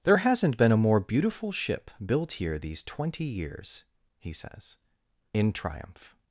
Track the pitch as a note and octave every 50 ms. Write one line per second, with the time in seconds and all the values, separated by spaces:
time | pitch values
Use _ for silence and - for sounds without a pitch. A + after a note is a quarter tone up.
0 | _ F3+ G3+ F#3+ G3+ B3+ B3+ A#3+ - D#3 A#2+ - A#2 A2+ A2 A2 A2 A2 A2 G#2+
1 | G2 - G#2+ C3+ F3 A3 - - A3 G#3 F#3 - - - - - _ - - -
2 | G2+ F#2+ A#2+ D3+ E3 D#3 - - F#2 D#2+ D#2 D2+ D2+ D#2 D#2+ - - - - -
3 | D3 E3+ - - D#3+ C#3+ A2+ F#2 D#2+ C#2+ D2 - - - - - _ _ _ _
4 | _ _ _ _ - F2 D#2 - - - - - - - - _ _ _ _ _
5 | _ _ _ _ _ _ - G#2+ G#2 A2 G2 - - F2 - - - F2+ - -
6 | - - _ _ _ _